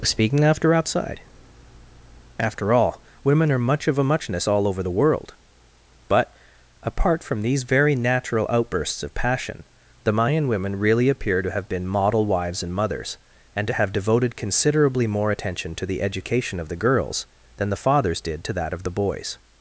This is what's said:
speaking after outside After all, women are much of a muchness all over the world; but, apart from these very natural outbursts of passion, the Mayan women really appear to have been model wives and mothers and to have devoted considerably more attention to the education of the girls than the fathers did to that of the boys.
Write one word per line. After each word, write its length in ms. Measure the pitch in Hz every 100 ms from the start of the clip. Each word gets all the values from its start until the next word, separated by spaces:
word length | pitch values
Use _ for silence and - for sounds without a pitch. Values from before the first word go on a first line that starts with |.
speaking 400 | - - 110 143
after 300 | 151 156 160
outside 480 | 165 160 - - - - - - - - - - - - - - -
After 340 | 110 - 104
all, 280 | 123 95 - - -
women 280 | 139 151 156
are 80 | 131
much 280 | 120 147 -
of 120 | 139
a 40 |
muchness 440 | 135 156 - 90 107
all 200 | 104 101
over 140 | 92
the 80 | 90
world; 460 | 90 151 135 - - - _ _ _ _ - -
but, 260 | 104 127 - - - _ _
apart 420 | 113 - 190 165
from 180 | - 110
these 220 | 110 139
very 320 | 123 135 147
natural 520 | 135 120 127 - 113 104
outbursts 540 | 117 117 90 76 -
of 100 | 73
passion, 500 | - 123 127 - - - _ _ -
the 80 | -
Mayan 340 | 107 117 156 139
women 300 | 104 98 98
really 320 | 107 113 127
appear 320 | 135 107 92
to 100 | 92
have 160 | 101 92
been 180 | 92
model 400 | 90 101 98 110
wives 380 | 104 92 87 87
and 100 | 87
mothers 440 | 90 107 78 - - _ _ _
and 120 | 101 104
to 60 |
have 180 | - 101
devoted 460 | 101 98 117 123 -
considerably 680 | 107 - 147 151 143 131
more 260 | 113 104 107
attention 440 | 104 101 90 82
to 100 | 80
the 160 | 95 92
education 580 | 98 95 - 120 - 92
of 100 | 80
the 60 |
girls 500 | 85 110 127 65 - - _ _ -
than 120 | 101
the 60 |
fathers 460 | 98 131 143 104 82
did 220 | 82 78
to 100 | -
that 200 | 92 80
of 100 | 87
the 80 | 92
boys. 480 | 95 101 50 - - _ _